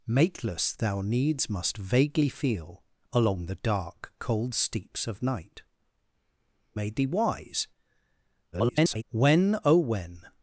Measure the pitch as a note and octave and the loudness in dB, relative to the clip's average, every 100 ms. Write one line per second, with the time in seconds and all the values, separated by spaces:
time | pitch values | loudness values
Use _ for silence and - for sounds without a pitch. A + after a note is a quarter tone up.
0 | - B2 F3+ - A2 E2+ - - A2 G2 | 0 2 2 2 -6 -4 -6 -2 -2 -2
1 | G2 A#2+ C#3+ C#3+ - G2 - - F#2+ B2 | 0 0 0 -2 -2 -2 -4 -6 0 2
2 | D3 D#3 D3 - C#3 G2+ D#2+ E2+ _ _ | 4 2 0 0 -2 -2 -6 -18 _ _
3 | _ B2 A2 F#2+ E2+ F#2+ A#2 G2+ E2+ _ | _ 2 2 2 -4 -4 -2 -2 -4 _
4 | - _ - A2 B2 A#2+ - A2 - - | -20 _ -2 -2 -2 -4 -4 -4 -8 -8
5 | - G2 B2+ A#2 E2 - _ _ _ _ | -8 -4 -4 -4 -8 -20 _ _ _ _
6 | _ _ _ _ _ _ _ G#2 G#2 G#2+ | _ _ _ _ _ _ _ -8 -4 -2
7 | C3+ F3 A3+ A2 - - - _ _ _ | 0 0 0 -2 -8 -8 -8 _ _ _
8 | _ _ _ _ _ F2 A#2 - D#3+ A2 | _ _ _ _ _ -2 0 2 0 0
9 | - A2 C#3 D#3+ G3 G#3+ D3 E3+ C3+ G#2+ | -4 2 4 6 4 2 4 4 4 -2
10 | E2+ F2 - _ | -4 -14 -18 _